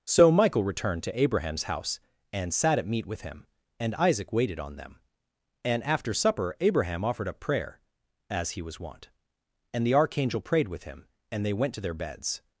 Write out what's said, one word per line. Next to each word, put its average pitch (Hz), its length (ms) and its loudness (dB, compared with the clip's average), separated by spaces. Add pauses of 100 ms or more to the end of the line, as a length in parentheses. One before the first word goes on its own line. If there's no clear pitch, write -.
So 170 260 8
Michael 170 320 4
returned 92 400 -2
to - 160 -4
Abraham's 82 440 0
house, - 360 -6 (340)
and 90 200 -4
sat 156 260 4
at 85 80 -6
meat 113 180 -2
with 107 160 -8
him, 73 240 -12 (340)
and 113 160 -2
Isaac 143 380 2
waited 110 260 0
on 73 160 -8
them; 69 240 -16 (640)
and 120 200 0
after 131 300 -2
supper, 95 460 0
Abraham 101 440 0
offered 113 240 -2
up 87 120 -8
prayer 113 400 -4 (500)
as 87 220 -2
he 92 100 -8
was 80 180 -10
wont, - 300 -14 (640)
and 117 120 0
the 120 80 4
archangel 135 480 2
prayed 160 260 0
with 85 160 -8
him, 71 240 -14 (240)
and 104 140 -2
they 104 80 0
went 117 220 -2
to 104 60 -8
their 90 120 -4
beds. 80 480 -6 (180)